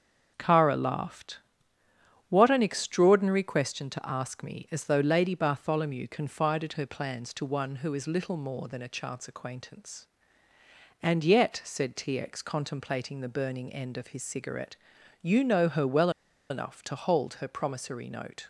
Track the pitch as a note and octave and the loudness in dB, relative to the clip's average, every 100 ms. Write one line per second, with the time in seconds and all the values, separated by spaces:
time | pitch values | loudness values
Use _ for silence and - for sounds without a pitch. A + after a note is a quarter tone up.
0 | _ _ _ - - E3 D#3 C3 C3 - | _ _ _ -6 6 8 8 4 0 -2
1 | F3 - - - _ _ _ _ _ _ | -6 -10 -16 -18 _ _ _ _ _ _
2 | _ _ _ F#3 A#3+ C4+ G#3 - - - | _ _ _ 6 8 8 2 0 -4 6
3 | F3+ G3+ F#3+ F#3+ F#3 D#3 C3+ - C#3 - | 8 8 6 0 0 0 -2 -6 -8 -8
4 | - C3 B2+ - - - - D#3 - D3 | -6 -6 -6 -8 -10 -12 -8 -8 2 2
5 | C#3+ E3 F3+ F3+ D#3 C#3 - D#3 D#3 B2+ | 4 4 2 0 0 0 -2 -2 -2 -6
6 | A2+ - D3 - D#3 D#3 D#3 - C#3 - | -8 -6 -8 0 0 0 -4 -6 -6 -6
7 | C#3 B2 A#2+ - C#3 C#3 C3+ C3+ D#3 C#3+ | -6 -6 -10 -8 -4 -2 -4 -6 -4 -4
8 | C#3+ F3 - E3+ C#3 B2+ B2+ B2+ B2 - | -2 -4 -4 -6 -6 -8 -8 -10 -10 -10
9 | C3 B2+ - - B2 B2+ - - - - | -8 -10 -14 -12 -10 -10 -14 -20 -18 -18
10 | - _ _ _ _ _ - - - _ | -20 _ _ _ _ _ -20 -20 -20 _
11 | E3+ E3+ D#3 A3 A3+ - - - C3 - | -2 2 6 6 4 -2 -10 -4 -4 -4
12 | - B2+ - - - D3+ C#3+ C#3+ - C3 | -4 -4 -6 -10 -4 -4 -4 -8 -6 -6
13 | - C#3 B2+ B2+ C3 C3 B2+ C#3+ B2+ B2 | -6 -8 -6 -4 -4 -4 -8 -8 -8 -8
14 | - C3+ - C3+ C3 B2+ B2+ - _ _ | -10 -12 -8 -8 -6 -8 -10 -14 _ _
15 | - _ E3 A3+ C4+ F#3+ E3+ D#3 C3+ C#3+ | -20 _ 2 4 6 4 4 4 4 4
16 | F3 - _ _ _ B2+ - - - C#3+ | 4 0 _ _ _ -8 -8 -10 -10 -6
17 | - E3 B2 - C#3 - D3 C3 - A#2+ | 2 2 0 -6 -10 -4 -4 -4 -10 -10
18 | B2+ A#2 A#2+ - | -10 -10 -10 -12